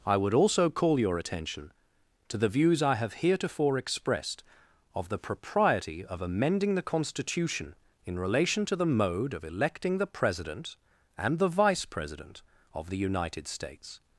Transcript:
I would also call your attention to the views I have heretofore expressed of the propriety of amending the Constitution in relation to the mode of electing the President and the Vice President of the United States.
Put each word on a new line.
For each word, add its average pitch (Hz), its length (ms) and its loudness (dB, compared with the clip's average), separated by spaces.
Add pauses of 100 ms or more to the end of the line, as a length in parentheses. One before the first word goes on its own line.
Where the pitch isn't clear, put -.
I 101 120 4
would 98 160 2
also 175 360 4
call 156 300 2
your 92 200 2
attention 80 540 -8 (580)
to 107 80 -6
the 110 100 4
views 151 340 4
I 135 140 4
have 113 260 -4
heretofore 165 560 2
expressed - 680 -4 (500)
of 92 160 -6
the 101 80 -2
propriety 101 880 0
of 90 160 -6
amending 160 520 0
the 180 80 0
Constitution 151 920 -4 (300)
in 90 120 -4
relation 135 480 0
to 196 100 -2
the 175 100 0
mode 110 480 2
of 78 100 -8
electing 147 540 -2
the 190 100 -2
President 90 680 -4 (400)
and 135 200 0
the 185 120 2
Vice 190 360 2
President 76 560 -10 (320)
of 80 160 -8
the 95 80 -4
United 90 480 -2
States. - 540 -12 (180)